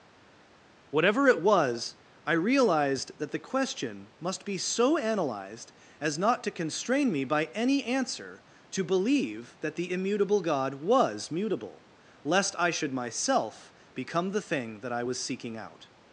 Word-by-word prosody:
Whatever 205 - +4
it 250 - +6
was, 120 - +3 0.3
I 150 - +2
realized 165 - +3
that 150 - -6
the 160 - -4
question 115 - -4
must 185 +3 -5
be 200 -2 -5
so 245 - +3
analyzed 130 - -3 0.3
as 155 0 -1
not 235 +6 +2
to 205 - -2
constrain 235 - 0
me 135 -4 -1
by 155 +3 +1
any 260 +6 +2
answer 260 +2 -3 0.3
to 190 - -1
believe 185 - 0
that 155 -1 -4
the 175 +2 -5
immutable 200 +2 +1
God 140 -5 -1
was 140 - +2
mutable, 190 +6 -4 0.4
lest 190 +6 +2
I 175 0 +3
should 155 -4 -2
myself 120 -3 -1 0.2
become 170 +9 -3
the 210 0 -1
thing 115 - -5
that 125 +2 -8
I 120 0 -2
was 125 +1 -3
seeking 120 -2 -6
out. 100 -7 -15
170 Hz, 150 wpm, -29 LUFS, 130-210 Hz, 0.4 s, it